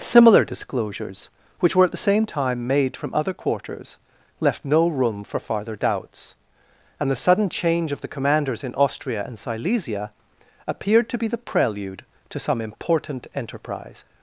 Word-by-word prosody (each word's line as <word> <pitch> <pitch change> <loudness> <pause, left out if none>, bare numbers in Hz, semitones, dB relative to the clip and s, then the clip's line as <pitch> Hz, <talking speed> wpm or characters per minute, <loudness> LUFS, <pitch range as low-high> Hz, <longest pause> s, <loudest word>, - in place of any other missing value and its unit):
Similar 235 -2 +9
disclosures, 105 -6 -5 0.3
which 175 +1 +3
were 185 0 +8
at 180 - -2
the - - -6
same 210 +2 +3
time 130 - -2
made 135 0 +1
from - - -7
other 155 +5 0
quarters, - - -5 0.4
left - - 0
no 155 +4 +4
room 120 -10 -1
for - - -4
farther 110 0 -5
doubts; - - -3 0.6
and 145 - 0
the 135 - +1
sudden 180 - +4
change 170 -2 0
of 145 - -4
the - - -6
commanders 140 -3 0
in 125 -2 -5
Austria 130 -5 0
and 120 - -10
Silesia, 115 - -3 0.6
appeared 225 +3 +2
to 240 - -1
be 230 0 -1
the 235 - -3
prelude 100 - -2 0.3
to - - -5
some 115 - -1
important 130 +4 -3
enterprise. - - -8
140 Hz, 160 wpm, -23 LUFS, 115-180 Hz, 0.6 s, Similar